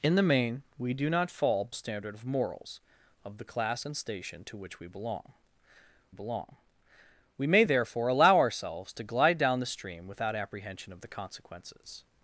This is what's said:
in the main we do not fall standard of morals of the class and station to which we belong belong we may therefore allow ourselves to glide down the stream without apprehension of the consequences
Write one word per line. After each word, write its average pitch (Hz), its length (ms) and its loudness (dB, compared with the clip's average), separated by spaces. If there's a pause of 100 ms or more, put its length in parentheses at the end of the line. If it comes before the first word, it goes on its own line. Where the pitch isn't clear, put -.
in 160 120 4
the 196 80 6
main 127 400 2 (160)
we 123 160 0
do 143 140 0
not 170 200 2
fall 113 440 0
standard 104 420 -8
of 110 100 -16
morals 123 560 -4 (420)
of 104 140 -12
the 110 80 -10
class 117 400 -2
and 147 100 -6
station 92 500 -8
to - 120 -12
which 95 220 -12
we 90 80 -12
belong 98 460 -8 (800)
belong 104 460 -8 (800)
we 135 80 -2
may 185 180 6
therefore 123 460 2
allow 160 300 8
ourselves 95 560 0
to 120 100 -8
glide 131 320 4
down 131 240 2
the 123 60 -2
stream 90 420 -10
without 110 280 -4
apprehension 98 580 -8
of 90 80 -16
the - 60 -14
consequences - 960 -14 (200)